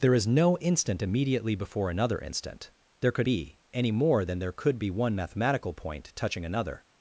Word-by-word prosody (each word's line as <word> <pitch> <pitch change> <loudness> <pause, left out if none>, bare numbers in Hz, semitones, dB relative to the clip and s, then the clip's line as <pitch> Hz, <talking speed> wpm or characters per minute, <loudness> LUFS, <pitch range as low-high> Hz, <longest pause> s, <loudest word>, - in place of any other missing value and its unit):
There 130 -2 +7
is 115 -4 +4
no 165 +10 +5
instant 165 - +1
immediately 120 +2 +1
before 100 -1 -3
another 110 +4 +1
instant; - - -7 0.3
there 125 - +4
could 120 0 0
be, 125 -1 -2
any 125 -1 +1
more 110 - +3
than 90 0 -4
there 90 -1 -3
could 145 +2 0
be 105 -3 -2
one 110 +3 0
mathematical 90 -3 -1
point 75 -4 -10
touching 90 - -3
another. 95 +8 -4
115 Hz, 190 wpm, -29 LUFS, 95-125 Hz, 0.3 s, There